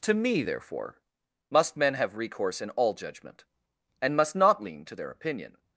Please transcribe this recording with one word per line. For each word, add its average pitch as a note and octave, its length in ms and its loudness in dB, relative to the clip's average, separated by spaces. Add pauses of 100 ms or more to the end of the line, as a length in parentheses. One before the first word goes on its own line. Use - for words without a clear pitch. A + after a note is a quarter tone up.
To G#3+ 120 2
Me, A3 300 2
therefore, C2+ 600 -6 (480)
must D#3 280 4
men C#3+ 180 2
have A2 200 -2
recourse G#2+ 460 -4
in G#2 100 -6
all A#2 220 2
judgment, - 520 -14 (560)
and C#3+ 140 0
must D3+ 200 2
not G3 280 6
lean D#2 220 -12
to A2+ 100 -14
their D#2 160 -8
opinion. G2 480 -8 (180)